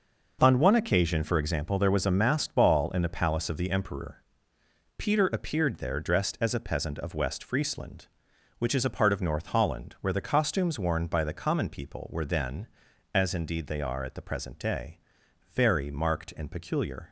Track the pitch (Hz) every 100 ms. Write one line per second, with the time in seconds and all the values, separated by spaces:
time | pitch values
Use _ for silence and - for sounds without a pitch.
0 | _ _ _ - 131 127 165 233 - 95
1 | 82 82 78 85 76 78 76 98 98 98
2 | 98 92 113 151 - - 104 76 73 92
3 | 87 - 82 80 - 80 90 95 95 69
4 | - - _ _ _ _ _ _ _ -
5 | - 214 190 - - 156 151 87 65 71
6 | 78 87 - - 113 117 - 73 78 71
7 | 85 78 69 - - 131 147 - - -
8 | - _ _ _ _ _ 120 135 123 -
9 | 107 98 87 78 - 113 98 58 - -
10 | 98 92 - 147 147 - 180 143 90 82
11 | 82 87 76 73 151 170 92 - 69 -
12 | - 82 76 82 64 78 113 _ _ _
13 | _ 98 95 90 82 82 71 76 69 65
14 | 65 - - 71 67 64 110 80 62 -
15 | _ _ _ _ _ - 120 82 71 71
16 | 80 80 - - 78 85 - 151 87 65
17 | -